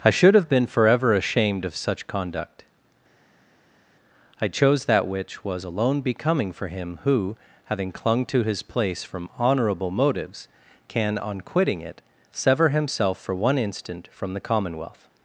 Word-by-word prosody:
I - - +8
should 185 +2 +8
have 200 -7 +6
been 130 -3 +4
forever 120 0 +4
ashamed 100 0 +1
of 90 -4 -5
such - - -4
conduct; 90 -4 -6 1.7
I - - +1
chose 140 -1 +3
that 110 - +3
which 95 0 -7
was 95 -2 -5
alone 115 +11 -1
becoming 135 - -1
for 95 - -7
him 85 -1 -8
who, 110 -7 +1 0.3
having 95 -3 -4
clung 115 +3 0
to 125 -3 +1
his 105 -4 -2
place 100 -7 -3
from 90 -1 -9
honorable 115 -8 +1
motives, - - -1 0.4
can, 105 -2 -1
on 100 -3 -7
quitting 175 - 0
it, 80 - -13 0.3
sever 150 +4 +4
himself 135 -10 0
for 95 - -4
one 125 +9 +1
instant 95 -6 -5
from 95 -1 -7
the 100 - -5
commonwealth." 90 -8 -4
105 Hz, 155 wpm, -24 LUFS, 95-130 Hz, 1.7 s, I